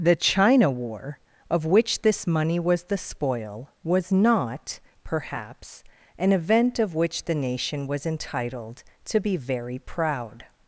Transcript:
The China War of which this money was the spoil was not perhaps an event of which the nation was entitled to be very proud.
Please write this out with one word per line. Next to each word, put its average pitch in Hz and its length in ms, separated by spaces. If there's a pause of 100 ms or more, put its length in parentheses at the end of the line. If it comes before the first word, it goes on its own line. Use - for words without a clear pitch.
The 170 120
China 202 560
War 123 480 (280)
of 165 160
which 185 380
this 214 240
money 165 340
was 175 260
the 147 120
spoil 120 720 (140)
was 175 280
not 190 680 (240)
perhaps - 800 (340)
an 190 140
event 226 480
of 196 160
which 165 300
the 170 100
nation 139 500
was 143 220
entitled 120 800 (220)
to 214 120
be 196 160
very 123 420
proud. 123 680 (240)